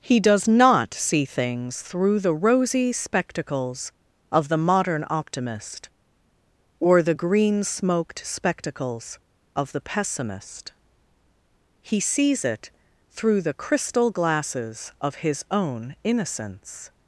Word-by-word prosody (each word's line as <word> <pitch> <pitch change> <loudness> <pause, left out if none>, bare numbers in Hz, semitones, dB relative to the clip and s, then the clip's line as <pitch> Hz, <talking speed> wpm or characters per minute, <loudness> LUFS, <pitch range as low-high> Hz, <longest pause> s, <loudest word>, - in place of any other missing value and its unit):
He 245 -2 +5
does 205 -1 +5
not 245 +2 +6
see 150 -4 +1
things 125 -2 -4
through 195 +3 +1
the 180 -4 +2
rosy 250 +7 +3
spectacles 145 - -3 0.4
of 155 -1 +3
the 160 - +2
modern 175 -1 +2
optimist 125 -8 -6 0.9
or 175 0 +6
the 165 0 +2
green 205 +5 +2
smoked 175 -4 -2
spectacles 135 - -5 0.4
of 140 -1 -3
the 145 - -4
pessimist; 130 - -6 1.1
he 215 - -2
sees 285 +6 +2
it - - -4 0.4
through 220 -2 +1
the 160 -6 -3
crystal 250 -6 0
glasses 145 - -3
of 145 +3 -5
his 150 -2 -2
own 140 - -3
innocence. 145 - -4
170 Hz, 110 wpm, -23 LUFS, 140-210 Hz, 1.1 s, not